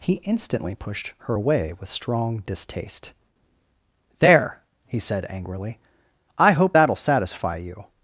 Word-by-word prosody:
He 180 - 0
instantly 175 - -2
pushed 105 0 -9
her 115 - -5
away 110 - -1
with 95 - -14
strong 115 -1 -3
distaste. - - -5 1.1
"There!" - - +6 0.3
he 120 - -5
said 100 -3 +3
angrily. 95 +3 -10 0.6
"I - - +7
hope 185 -3 +3
that'll 155 -1 +5
satisfy 85 -1 0
you!" 90 +1 -14
110 Hz, 125 wpm, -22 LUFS, 95-140 Hz, 1.1 s, I